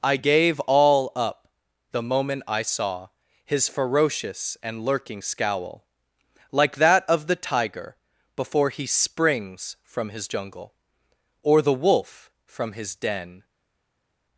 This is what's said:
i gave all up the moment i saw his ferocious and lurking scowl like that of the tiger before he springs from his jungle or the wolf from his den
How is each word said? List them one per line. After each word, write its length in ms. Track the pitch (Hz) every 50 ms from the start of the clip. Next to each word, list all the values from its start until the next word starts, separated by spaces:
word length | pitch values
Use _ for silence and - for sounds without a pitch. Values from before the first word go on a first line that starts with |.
| -
i 140 | 135 139
gave 460 | 135 113 143 147 160 165 170 160 143
all 500 | - - 135 143 147 147 143 139 131 - _
up 360 | 123 117 107 - _ _ _ _ _ _ _ _ _ _ _
the 100 | - 120
moment 420 | 117 120 131 135 135 139 139 139 -
i 140 | - 107 110
saw 480 | 113 - - - 110 98 92 90 92 - _ _ _ _ _ _ _
his 220 | - 147 139 -
ferocious 920 | - - 143 131 123 131 147 156 147 - - - 101 92 - - - - _ -
and 220 | 113 113 113 113
lurking 380 | 127 139 131 _ - 110 101
scowl 640 | - - - - 113 104 101 92 90 85 82 - _ _ _ _ _ _ _ _ _ _ _ _ _ _
like 240 | - 139 147 147 -
that 280 | 135 156 160 185 190 - -
of 180 | 165 156 151
the 80 | 156 180
tiger 600 | - - - 143 123 117 104 - 90 - - - _ _ _ _ _ _ _ _
before 340 | - 127 - - 147 143 139
he 160 | - - 139
springs 920 | 120 - - - - _ - 160 160 143 117 101 95 92 - - - - _
from 280 | _ _ - 123 110 104
his 180 | 104 110 98 -
jungle 460 | - 104 98 98 - 90 95 101 _ _ _ _ _ _ _ _ _ _ _ _ _ _
or 200 | _ 147 151 156
the 120 | 139 143 135
wolf 560 | 127 147 190 180 107 - - - - - _ _ _ _
from 280 | _ _ - 123 113 98
his 200 | 113 107 95 -
den 500 | _ - 110 104 95 87 87 90 92 _ _ _ _ _ _ _ _ _ _ _ _ _ _ _ _ _ _ _